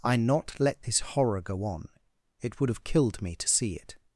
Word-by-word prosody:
I 120 Hz, 0 st, +3 dB
not 135 Hz, +8 st, +1 dB
let 140 Hz, 0 st, +1 dB
this 120 Hz, -4 st, +2 dB
horror 115 Hz, -9 st, 0 dB
go 95 Hz, +2 st, -6 dB
on; 95 Hz, -8 st, -6 dB, 0.5 s
it 120 Hz, -3 st, -7 dB
would 135 Hz, -, +2 dB
have 115 Hz, -, -4 dB
killed 140 Hz, -10 st, +1 dB
me 90 Hz, -4 st, -6 dB
to -, -, -2 dB
see -, -, +4 dB
it. -, -, -16 dB
115 Hz, 215 wpm, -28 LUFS, 100-135 Hz, 0.5 s, see